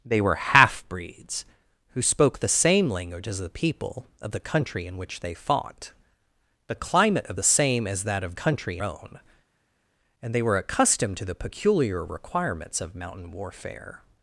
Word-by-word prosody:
They 115 -5 0
were 100 -4 +2
half - - +6
breeds, 85 -1 -9 0.4
who - - -6
spoke - - +3
the - - -2
same 185 +3 +5
language 90 +2 -8
as 100 -4 -6
the 90 -3 -9
people 130 - -5
of 105 - -10
the 120 - -6
country 140 - -3
in 90 +1 -13
which 95 0 -10
they 85 -1 -9
fought. - - -4 0.8
The - - -6
climate 190 +4 +2
of - - -10
the 95 - -7
same 125 -5 +4
as 95 0 -3
that 100 -2 -3
of 90 -1 -9
country 90 - -3
own, 100 -8 -9 1.0
and 115 0 -9
they 120 - +1
were 110 -4 +1
accustomed 120 - +2
to 100 - -8
the 90 - -7
peculiar 130 - -1
requirements 175 - -5
of - - -11
mountain 85 -1 -13
warfare. 85 - -13
100 Hz, 170 wpm, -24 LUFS, 90-140 Hz, 1.0 s, half